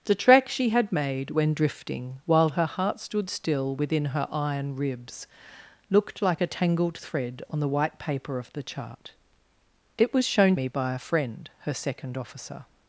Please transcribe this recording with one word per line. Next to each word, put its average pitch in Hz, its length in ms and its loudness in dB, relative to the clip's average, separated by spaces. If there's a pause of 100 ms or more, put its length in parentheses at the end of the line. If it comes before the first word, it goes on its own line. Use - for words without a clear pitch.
The 202 100 2
track 262 340 8
she 254 200 0
had 226 220 2
made 139 380 -2
when 156 240 2
drifting 131 720 -2
while 160 240 6
her 160 160 0
heart 190 340 -2
stood 208 300 -4
still 135 460 -2
within 147 300 0
her 139 260 -2
iron 143 440 -2
ribs 131 520 -6 (640)
looked 202 300 2
like 180 200 0
a 175 60 2
tangled 170 500 0
thread 127 540 -6
on 151 100 -4
the 147 80 0
white 143 300 0
paper 139 400 -4
of 120 160 -10
the 143 80 -8
chart. - 500 -12 (880)
It - 160 4
was 254 120 2
shown 190 300 4
me 131 140 -2
by 127 260 -2
a 127 40 -6
friend, 139 520 -4 (100)
her 139 140 -4
second 131 420 -6
officer. 131 480 -12 (240)